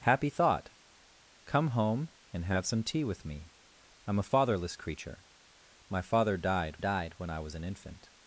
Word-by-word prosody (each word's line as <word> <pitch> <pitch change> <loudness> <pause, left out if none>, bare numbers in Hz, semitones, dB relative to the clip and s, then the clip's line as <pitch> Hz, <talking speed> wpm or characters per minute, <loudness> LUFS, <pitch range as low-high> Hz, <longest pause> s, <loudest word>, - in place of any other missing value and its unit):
"Happy 135 +4 +5
thought! - - +3 0.7
Come 145 +3 +3
home 110 +8 +2 0.2
and 85 -2 -5
have 95 -1 +1
some 110 +1 +2
tea 155 +8 0
with - - -4
me. 80 +2 -11 0.5
I'm 100 -1 +1
a 100 -1 -1
fatherless 115 -10 +3
creature. - - -9 0.6
My 95 - -1
father 110 +1 +3
died 85 -4 0
died 90 -3 -1
when 90 -2 -7
I 80 0 -5
was 75 +1 -9
an 80 - -8
infant." 95 +2 -11
95 Hz, 165 wpm, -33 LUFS, 85-115 Hz, 0.7 s, Happy